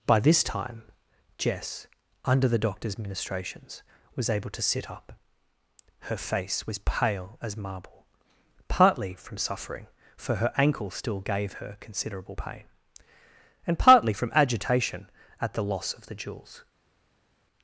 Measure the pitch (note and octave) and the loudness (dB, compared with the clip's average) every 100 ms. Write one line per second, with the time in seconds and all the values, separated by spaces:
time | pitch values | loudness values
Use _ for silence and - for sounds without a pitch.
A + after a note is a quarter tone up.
0 | - A2 A#2+ E3+ - G2 G2+ A2+ - _ | 4 6 6 4 0 -4 -6 -10 -16 _
1 | _ _ _ - B2+ F#2 - - - _ | _ _ _ -4 -4 -2 -8 -12 -16 _
2 | _ _ - C3 B2 A2+ G#2+ F#2 A2+ G2+ | _ _ 2 4 4 4 0 -2 -6 -4
3 | G#2 F#2+ - F#2+ F2+ - - - - - | -6 -6 -4 -6 -6 -12 -16 -18 -18 -20
4 | _ - A#2+ G#2+ - - - A#2 - F#2 | _ -4 0 0 -2 -4 -2 -2 -4 -12
5 | - - _ _ _ _ _ - _ _ | -14 -20 _ _ _ _ _ -20 _ _
6 | - G#2+ - G#2+ F#2 - - G#2 - - | -6 -6 -2 -4 -2 -6 -4 0 0 2
7 | A#2 G2 F#2 - A#2 G#2 G2 F#2+ - - | 0 0 -6 -8 -8 -6 -6 -8 -12 -20
8 | _ _ _ _ _ _ _ - F#3 F3 | _ _ _ _ _ _ _ 6 6 6
9 | F#2+ F#2 - G2+ - G2 - B1+ G#2 _ | -6 -6 -12 -8 -6 -6 -6 -10 -10 _
10 | - - - G#2 A#2 - D3 - G2 - | -20 -10 -2 2 2 4 2 2 -6 -6
11 | - G2+ F#2+ G2+ G2+ - G#2+ G2+ - G2+ | -4 -4 -2 -2 -2 -6 -12 -12 -10 -6
12 | - G2 G2 F#2+ G2+ G#2 - _ _ - | -6 -8 -6 -6 -6 -12 -18 _ _ -20
13 | - - - - _ _ - E3+ - B3+ | -20 -20 -20 -20 _ _ -4 4 8 10
14 | A2+ G#2 A2+ D3+ C#3 A#2 - B2+ - F2+ | 8 0 2 4 4 2 2 2 0 -6
15 | G2+ _ - - A#2+ - G2+ F#2+ - - | -16 _ -20 -8 -4 -2 -2 -2 -4 -10
16 | - A2 - F#2+ - - - _ _ _ | -12 -10 -10 -12 -16 -20 -20 _ _ _
17 | _ _ _ _ _ _ | _ _ _ _ _ _